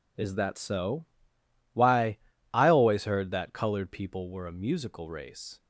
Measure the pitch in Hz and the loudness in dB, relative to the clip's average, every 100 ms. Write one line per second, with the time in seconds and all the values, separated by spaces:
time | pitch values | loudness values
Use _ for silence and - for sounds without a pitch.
0 | _ - 104 95 98 - - 98 92 151 | _ -8 -6 -2 -4 -6 -6 -4 -2 -6
1 | 165 _ _ _ _ _ _ 113 127 123 | -10 _ _ _ _ _ _ 4 4 4
2 | 113 104 _ _ _ 117 151 156 117 104 | 0 -4 _ _ _ 4 6 8 6 4
3 | - 101 95 92 85 - 110 101 92 - | 0 -2 0 -4 -6 -4 -2 -2 -6 -8
4 | 98 95 90 92 87 90 104 175 117 - | -8 -8 -8 -8 -10 -6 -4 -4 -6 -10
5 | 82 80 69 - - - | -10 -10 -12 -16 -18 -18